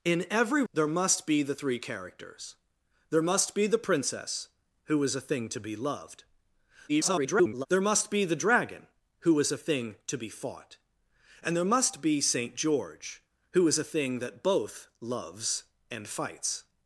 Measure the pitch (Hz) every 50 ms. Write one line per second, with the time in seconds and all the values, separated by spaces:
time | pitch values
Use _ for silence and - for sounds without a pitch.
0 | _ 175 170 170 180 - 208 220 240 214 285 294 254 - - 156 156 151 156 180
1 | 185 185 - - - - 156 147 143 135 139 - 143 139 123 117 - - 117 98
2 | 92 90 - - - 92 - - - - - _ _ _ _ _ _ _ _ _
3 | _ _ 151 165 160 170 190 190 - - - 202 208 208 185 220 - - 180 143
4 | 123 - 123 101 - - - - - - _ _ _ _ _ _ _ - 156 147
5 | 143 131 117 135 - - 156 127 113 104 - 113 101 110 107 104 127 147 131 92
6 | 82 80 - - _ _ _ _ _ _ _ _ _ _ _ - - - 147 151
7 | 156 180 190 165 135 135 165 220 180 107 110 123 135 _ 175 190 190 208 214 196
8 | - - 202 208 196 165 165 147 160 202 247 220 156 101 92 - - _ _ _
9 | _ _ _ _ - 170 160 147 139 - 151 - - - 151 131 117 110 101 _
10 | _ - - 123 113 104 - - - 123 87 80 - _ - _ _ _ _ _
11 | _ _ _ _ _ _ - - - - 170 170 175 190 233 262 254 - - 143
12 | 147 160 151 143 139 - - 131 120 120 - - - 156 151 127 98 80 78 -
13 | - - - - _ _ _ _ _ _ - 180 180 156 139 151 143 - - 156
14 | 139 127 127 120 120 120 - 120 - 185 196 156 107 101 - - - _ _ _
15 | 117 113 123 113 87 80 87 107 113 - - - - _ _ _ _ _ 120 113
16 | 104 - - - 147 101 82 - - - - - - _ _ _ _